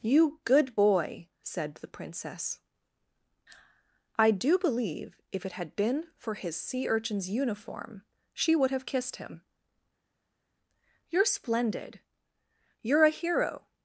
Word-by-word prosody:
"You 300 +6 +4
good 265 -1 +4
boy," 190 -4 +2
said 150 -4 -5
the - - -13
Princess. - - -7 1.6
I 220 0 +7
do 260 - +3
believe 245 - -3
if 190 0 -5
it 190 - -5
had 175 -4 -8
been 255 +11 0
for 220 -2 -5
his 170 -5 -5
Sea 255 +7 -3
Urchin's 220 -4 -1
uniform 220 -2 -4 0.3
she 320 - +3
would 270 -4 +3
have 265 0 -2
kissed 255 -1 -3
him. - - -12 1.7
"You're 390 +5 +4
splendid. 230 - -1 0.8
You're 290 +7 +5
a 310 - +8
hero. 340 +2 -2
235 Hz, 120 wpm, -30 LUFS, 205-285 Hz, 1.7 s, a